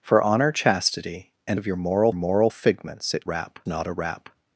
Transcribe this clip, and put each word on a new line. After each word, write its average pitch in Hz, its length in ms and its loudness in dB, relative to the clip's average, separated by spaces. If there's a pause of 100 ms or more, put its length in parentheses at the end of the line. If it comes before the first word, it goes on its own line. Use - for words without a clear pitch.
For 110 200 4
honor, 113 300 2
chastity 92 800 -2 (140)
and 104 140 -2
of 104 80 -8
your 95 100 -2
moral 95 380 2
moral 92 360 2
figments - 640 -2
it - 100 -6
rap - 440 -8
not 82 200 -4
a 90 60 -6
rap. 85 360 -8 (280)